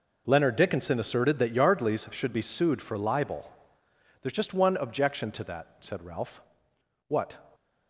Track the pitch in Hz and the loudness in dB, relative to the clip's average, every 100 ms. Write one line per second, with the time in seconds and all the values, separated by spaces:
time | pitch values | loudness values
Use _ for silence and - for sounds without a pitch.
0 | _ _ - 139 139 110 185 139 - 123 | _ _ 2 4 4 4 2 2 0 -2
1 | 110 120 123 147 117 117 151 190 117 110 | 0 2 2 2 0 4 4 4 2 0
2 | - - 127 120 - - 170 123 - 104 | -4 -6 -2 -2 -4 0 0 0 -4 -4
3 | 107 135 135 76 - - _ _ _ _ | 0 0 -2 -6 -10 -20 _ _ _ _
4 | _ _ 135 - 208 185 185 190 127 110 | _ _ -6 -4 -4 2 2 2 -4 0
5 | 139 - 113 - 107 85 - _ - 95 | 0 0 -6 -6 -8 -10 -12 _ -10 -10
6 | 85 85 123 - _ _ _ _ _ _ | -10 -8 -8 -10 _ _ _ _ _ _
7 | _ 147 98 - - _ _ _ | _ -4 -4 -14 -20 _ _ _